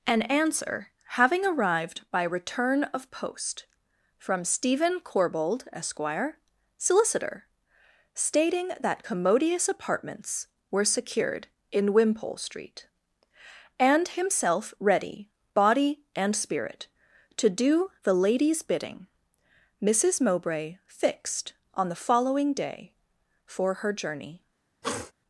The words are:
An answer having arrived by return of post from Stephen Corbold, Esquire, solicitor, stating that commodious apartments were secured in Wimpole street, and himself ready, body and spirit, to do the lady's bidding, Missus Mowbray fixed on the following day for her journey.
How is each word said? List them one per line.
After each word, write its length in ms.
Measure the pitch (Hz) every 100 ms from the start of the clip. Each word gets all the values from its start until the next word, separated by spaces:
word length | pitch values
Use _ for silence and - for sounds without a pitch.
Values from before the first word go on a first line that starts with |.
| -
An 160 | 226
answer 640 | 220 285 320 302 - 208 202 _ -
having 360 | - 247 359
arrived 560 | 392 311 196 165 170 - _
by 120 | 185
return 640 | 175 175 - - 247 277
of 240 | 285 254 -
post 540 | - - - - - - _ _ _ _ _
from 260 | - 185
Stephen 560 | 175 - 254 269 339 359
Corbold, 680 | - 202 170 160 156 254 -
Esquire, 680 | - - - 151 160 277 - _ _ _ _
solicitor, 680 | - 359 453 - - - _ _ _ _ _ _ _
stating 560 | - - 294 330 359 370 -
that 260 | 226 -
commodious 680 | - 180 180 233 320 349 -
apartments 800 | 381 - 170 - - - - - _ _
were 160 | 190
secured 600 | 208 - 247 - - - - _ _
in 220 | 202 202
Wimpole 440 | 208 220 220 - -
street, 500 | - - - - - _ _ _ _ _ - - - -
and 300 | 254 302 349
himself 640 | - 381 - 185 170 - -
ready, 500 | 196 180 - - 202 _ _
body 480 | - 202 247 285 294 _
and 200 | - 196
spirit, 520 | 214 - 147 107 - - _ _ _ _ -
to 120 | 226
do 400 | 185 254 320 381 _
the 100 | -
lady's 480 | 185 196 247 294 320
bidding, 460 | - 175 - - 185 _ _ _ _ _ _ _
Missus 400 | 202 220 359 -
Mowbray 580 | 247 180 175 156 156 180 _
fixed 680 | - 311 - - - - _ _
on 160 | - 185
the 60 |
following 580 | 170 - 240 254 277 285
day 400 | 269 147 - - _ _ _ _ _
for 300 | _ - 185
her 180 | 185 208
journey. 520 | 208 160 151 - 170 _ _ _ _ - - - _